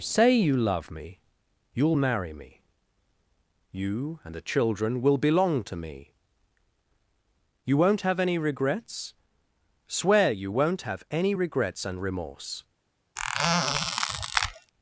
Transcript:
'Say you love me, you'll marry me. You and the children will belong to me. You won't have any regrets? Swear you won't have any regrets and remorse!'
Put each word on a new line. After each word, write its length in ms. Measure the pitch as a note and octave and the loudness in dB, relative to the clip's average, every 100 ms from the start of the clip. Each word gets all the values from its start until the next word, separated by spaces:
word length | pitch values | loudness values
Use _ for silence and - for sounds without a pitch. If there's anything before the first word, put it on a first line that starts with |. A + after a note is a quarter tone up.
'Say 340 | - - A#3+ | -2 4 6
you 220 | B3 E3+ C3 | 6 4 2
love 320 | A2 F2 - | 2 0 -4
me, 300 | D#2 D#2+ F#2+ _ _ _ _ _ | -12 -14 -16 _ _ _ _ _
you'll 200 | A#2 D3+ | 0 2
marry 380 | D3+ C3+ A2+ E2+ | 2 2 0 -4
me. 300 | D2+ C#2+ _ _ _ _ _ _ _ _ _ _ _ _ | -10 -16 _ _ _ _ _ _ _ _ _ _ _ _
You 480 | F#2+ G2 G#2+ D3 E3 | -6 -4 -4 -6 -10
and 100 | - | -12
the 60 | E2 | -12
children 640 | - C#3+ A2+ G2+ A2 B2+ | -2 0 0 0 -2 2
will 160 | C3+ C#3 | 2 4
belong 440 | D3+ E3 F#3+ C#3+ | 4 4 2 0
to 120 | G#2 F2 | -2 -8
me. 380 | D#2+ C#2 C#2 _ _ _ _ _ _ _ _ _ _ _ _ _ _ _ - | -8 -12 -18 _ _ _ _ _ _ _ _ _ _ _ _ _ _ _ 0
You 100 | C#3 | 4
won't 240 | F3+ G#3 | 4 2
have 180 | F#3 F#3 | 0 0
any 200 | F3+ F3 | 0 0
regrets? 760 | D3+ C#3 C3+ G3 - - - _ _ _ _ _ _ _ _ | -2 0 -2 -2 -6 -12 -12 _ _ _ _ _ _ _ _
Swear 440 | - F3 G#3 E3+ | -2 4 6 4
you 180 | G2+ G2 | 0 -2
won't 360 | A2 D#3 F#3 | 0 2 0
have 200 | - F#2+ - | -4 -8 -4
any 240 | D3+ F#3+ | -2 0
regrets 540 | G3 F3 C3+ G2+ - G2 | 0 -2 0 -2 -4 -8
and 160 | F#2 | -4
remorse!' 640 | F#2+ F#2 D2+ C#2 - - _ _ _ _ _ - G1+ - D#3+ F3 C#3+ C#3+ E3+ - - - - - - - _ _ | -4 -4 -6 -12 -14 -14 _ _ _ _ _ -8 -6 0 2 2 0 -2 -4 -4 -4 -6 -2 -2 -2 -8 _ _